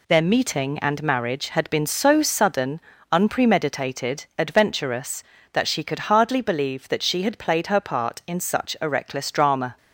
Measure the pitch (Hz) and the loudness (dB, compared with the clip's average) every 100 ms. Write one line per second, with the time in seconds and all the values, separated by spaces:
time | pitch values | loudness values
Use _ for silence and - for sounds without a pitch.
0 | _ 165 165 240 254 151 135 143 143 147 | _ 2 4 2 2 -2 -4 -2 -2 -2
1 | 151 127 120 135 - 165 156 156 151 - | 0 0 -2 -6 -4 -4 0 -2 -2 2
2 | 277 311 294 - 202 - 131 156 _ _ | 4 4 2 2 2 2 -4 -6 _ _
3 | _ 170 208 - 240 180 147 - 131 131 | _ 2 2 4 4 4 2 -2 -6 -4
4 | 123 147 - - 160 214 214 - 139 120 | -6 -6 -8 -4 2 2 2 0 -4 -4
5 | - - _ _ _ 151 - - 151 156 | -6 -12 _ _ _ -4 -2 -4 -4 -6
6 | - 214 233 262 226 160 139 131 - - | 2 4 4 0 0 -2 -2 -4 -4 -4
7 | - 180 202 214 - 165 170 202 - 135 | -2 -2 -2 -4 0 0 2 -2 0 -2
8 | 117 - - 175 - - - - 156 131 | -2 -6 -8 -6 -2 -4 -4 -6 -2 -4
9 | - 143 - - 147 135 127 - _ | -4 -8 -4 2 2 2 -4 -10 _